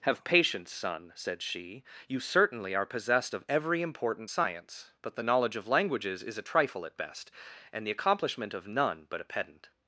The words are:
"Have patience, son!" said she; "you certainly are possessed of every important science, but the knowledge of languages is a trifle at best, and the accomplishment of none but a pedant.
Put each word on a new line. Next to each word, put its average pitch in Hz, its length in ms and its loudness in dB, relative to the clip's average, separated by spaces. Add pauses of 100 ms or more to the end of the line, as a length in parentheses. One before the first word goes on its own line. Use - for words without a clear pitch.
"Have 131 180 2
patience, 156 480 4
son!" 85 420 -6
said - 300 -6
she; 90 400 -8 (240)
"you 131 120 -4
certainly 120 540 2
are 98 140 2
possessed 120 480 2
of 95 120 -6
every 160 360 0
important 113 480 -2
science, - 640 -4 (100)
but - 140 -8
the 117 80 -6
knowledge 120 320 4
of 104 100 -6
languages 117 560 2
is 110 160 -8
a - 100 -12
trifle 120 380 2
at - 100 -12
best, - 360 -10 (400)
and 110 120 -6
the 107 120 -2
accomplishment 139 580 0
of 92 100 -8
none 101 440 0
but 82 120 -4
a - 40 -10
pedant. - 460 -8 (160)